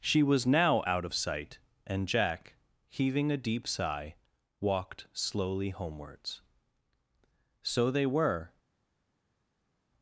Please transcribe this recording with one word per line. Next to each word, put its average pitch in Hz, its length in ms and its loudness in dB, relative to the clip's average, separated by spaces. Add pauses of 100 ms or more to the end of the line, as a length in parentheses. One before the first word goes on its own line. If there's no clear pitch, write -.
She 151 200 4
was 139 240 4
now 147 380 4
out 90 200 0
of 85 120 -6
sight, 76 420 -6 (300)
and 98 200 0
Jack, 92 460 -2 (320)
heaving 139 460 0
a 143 60 0
deep 120 300 -4
sigh, 76 480 -4 (440)
walked 98 520 -2
slowly 95 600 -2
homewards. 78 720 -10 (1200)
So 123 260 2
they 139 160 0
were 127 480 0 (1500)